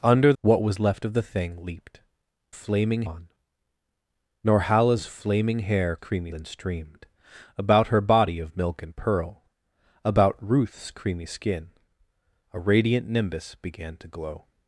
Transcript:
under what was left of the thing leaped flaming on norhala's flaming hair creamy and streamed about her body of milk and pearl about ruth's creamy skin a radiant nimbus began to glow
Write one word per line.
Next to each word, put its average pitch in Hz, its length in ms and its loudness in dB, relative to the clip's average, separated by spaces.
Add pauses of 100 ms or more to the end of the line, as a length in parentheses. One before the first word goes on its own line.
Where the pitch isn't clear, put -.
under 131 360 6
what 110 220 4
was 104 180 -2
left 101 240 0
of 110 100 -6
the 117 80 0
thing 87 420 -6
leaped 85 360 -14 (500)
flaming 110 540 -2
on 85 260 -10 (1120)
norhala's 107 640 2
flaming 110 540 -2
hair 92 360 -2
creamy 87 360 -8
and 80 140 -12
streamed 80 600 -10 (500)
about 107 320 4
her 107 120 4
body 101 380 2
of 80 180 -10
milk 87 260 -4
and 80 120 -16
pearl 90 480 -4 (600)
about 101 380 4
ruth's 117 500 -2
creamy 87 340 -6
skin 87 460 -6 (800)
a 92 60 -8
radiant 110 480 2
nimbus 107 480 -4
began 82 420 -12
to - 100 -20
glow 80 420 -12 (180)